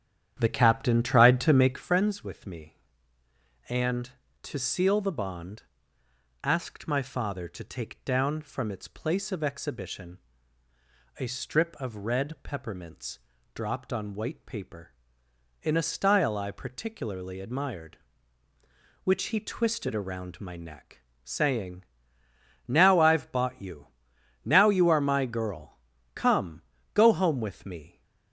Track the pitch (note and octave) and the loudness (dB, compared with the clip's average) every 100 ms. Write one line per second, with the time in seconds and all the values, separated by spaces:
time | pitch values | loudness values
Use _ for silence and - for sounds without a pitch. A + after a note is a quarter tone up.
0 | _ _ _ - A#2 - A#2 A2+ - A#2 | _ _ _ -2 -2 6 4 4 2 2
1 | A#2 B2 A#2+ B2+ D#3+ C3+ C3 B2+ - F3+ | 4 8 8 8 4 6 4 0 -2 0
2 | G#3 G3 G#2 F2 G#2 E2 D2+ _ _ _ | 0 -2 -10 -10 -10 -12 -14 _ _ _
3 | _ _ _ _ _ _ - B2 B2 B2 | _ _ _ _ _ _ -6 -2 -2 -4
4 | B2 _ _ _ - C#3 - - F#3+ G#3 | -6 _ _ _ -10 -6 -4 0 2 2
5 | F#3+ C3+ G2 F2 E2+ G#2+ _ _ _ _ | -2 -4 -4 -6 -8 -12 _ _ _ _
6 | _ _ _ _ C3+ E3 - - - C#3+ | _ _ _ _ -2 -2 -4 -12 -2 -2
7 | B2+ B2+ G#2+ F2+ F2 - G#2 - A2+ - | -2 -4 -4 -4 -8 -10 -10 -8 -8 -8
8 | - B2+ C#3 D#3 - - A2 G2 - - | -2 0 0 -4 -8 -6 -4 -6 -12 -6
9 | D#3 F#3+ - E3+ D3 - - A#2 F#2 - | -2 -2 -2 -4 -4 -4 -8 -6 -10 -10
10 | F2 F2+ _ _ _ _ _ _ _ _ | -12 -16 _ _ _ _ _ _ _ _
11 | _ - B2 - - C#3+ E3 - B2+ G#2+ | _ -8 -8 -6 -2 0 0 -4 -8 -6
12 | G2+ B2 C#3+ D#3 - C3+ B2 F#2 E2+ D2 | -2 -2 -2 -8 -10 -8 -8 -8 -10 -12
13 | - - _ _ _ - A2 B2 - A#2 | -14 -14 _ _ _ -8 -4 -6 -4 -6
14 | G#2 G2 A#2 C3 - A2 F#2 E2+ D#2+ _ | -6 -4 -6 -6 -10 -10 -8 -14 -18 _
15 | _ _ _ _ _ _ D#3+ D#3+ D#3+ - | _ _ _ _ _ _ -2 -2 -2 -2
16 | G3 G3+ C3 G#2 G2+ - C3 - A3+ A3 | 2 4 2 0 -4 -6 -10 -8 -12 -6
17 | A2+ F#2+ F#2 F#2 G2 C3 C#3+ F#2 D#2+ - | -6 -4 -6 -8 -6 -4 -4 -6 -12 -20
18 | _ _ _ _ _ _ _ _ _ _ | _ _ _ _ _ _ _ _ _ _
19 | - F#3 - A3 A3 - A3+ - C3+ G#2+ | 0 0 0 -4 -6 -2 -2 -2 -4 -4
20 | F#2 F#2 F#2 - F#2 F2 E2 D2 _ - | -4 -6 -8 -8 -10 -8 -10 -14 _ -20
21 | _ _ - - D3 B2 F#2 F2+ _ _ | _ _ -14 -2 0 0 -4 -10 _ _
22 | _ _ _ _ _ _ - C#3 F#3+ F#3 | _ _ _ _ _ _ -2 4 6 6
23 | D#3+ D#3+ C3 B2+ B2+ - G2 D2+ - _ | 6 4 0 -2 -2 -4 -10 -10 -16 _
24 | _ _ _ _ A2 E3 G#3+ F#3+ F3 D#3 | _ _ _ _ 2 6 6 6 4 4
25 | C#3+ C#3 C3 A2+ A2 E2 - _ _ _ | 2 0 0 -2 -4 -6 -12 _ _ _
26 | _ - B3 F#3+ F#2 D#2+ _ _ _ - | _ -2 2 2 0 -10 _ _ _ 6
27 | A#3 E3 F3+ C#3 G#2+ - G2+ E2+ D2+ _ | 6 6 2 0 -4 -6 -10 -10 -12 _
28 | _ _ _ | _ _ _